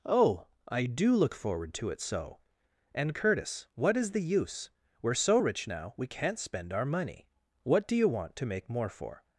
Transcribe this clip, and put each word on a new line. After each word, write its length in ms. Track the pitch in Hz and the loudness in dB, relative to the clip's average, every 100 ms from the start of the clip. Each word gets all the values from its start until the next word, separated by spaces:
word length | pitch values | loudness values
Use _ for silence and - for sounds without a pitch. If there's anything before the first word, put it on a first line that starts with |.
Oh, 420 | - 233 185 92 - _ - | 2 6 6 4 -8 _ -6
I 180 | 120 | -2
do 300 | 127 123 220 | -2 2 4
look 200 | 240 151 | 6 4
forward 380 | - 110 85 82 | 2 -2 -2 -4
to 140 | - 104 | -6 -6
it 120 | - | -4
so! 380 | - 95 78 - _ _ _ _ _ | -4 -4 -6 -14 _ _ _ _ _
And, 220 | - 151 | -4 -4
Curtis, 520 | 151 214 160 - - - | 0 2 2 -2 -10 -12
what 200 | - 160 | -2 0
is 160 | 233 220 | 2 0
the 100 | 214 | -2
use? 480 | 165 190 - - - _ _ _ | 0 0 0 -8 -14 _ _ _
We're 120 | 117 | -2
so 240 | 127 - 233 | 0 4 4
rich 320 | 160 98 - | 4 -2 -6
now 260 | 85 85 - | -8 -8 -8
we 100 | 127 | -8
can't 320 | - 160 220 | -2 -4 -4
spend 320 | - 95 87 | -8 -8 -4
our 120 | 98 135 | -2 0
money. 420 | 170 139 - _ _ _ _ | -2 -4 -8 _ _ _ _
What 240 | 123 175 - | 2 2 2
do 80 | 233 | 2
you 120 | 214 | 4
want 280 | 113 82 - | 2 -6 -6
to 80 | 127 | -4
make 240 | 95 - | -4 -4
more 200 | 120 107 | -4 -4
for?" 340 | - 58 - _ | -6 -12 -12 _